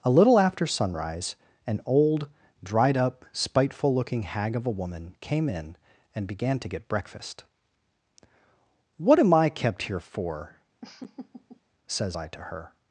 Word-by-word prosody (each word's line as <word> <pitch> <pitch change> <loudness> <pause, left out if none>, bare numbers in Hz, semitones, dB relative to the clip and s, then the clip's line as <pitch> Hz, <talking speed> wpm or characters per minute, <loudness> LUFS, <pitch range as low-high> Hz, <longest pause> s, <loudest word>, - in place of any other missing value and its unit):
"A 125 - +2
little 205 - +8
after 185 -3 +2
sunrise 85 - -3 0.3
an 105 - -2
old, 150 +3 +3 0.4
dried 115 +8 +3
up 125 0 -1
spiteful 135 +1 +1
looking 125 -2 -2
hag 105 +3 -4
of 120 0 -4
a 120 -5 -2
woman 90 -2 -9
came 150 +1 -1
in 80 - -7 0.4
and 105 -3 -5
began 120 +7 -2
to 115 -3 -10
get - - -9
breakfast. - - -7 1.5
"'What 285 - +6
am 195 - +6
I 160 -1 +6
kept - - -3
here - - -4
for?' 80 -3 -9 1.3
says 90 -2 -3
I 80 -2 -8
to - - -15
her. - - -13
125 Hz, 145 wpm, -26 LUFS, 95-150 Hz, 1.5 s, little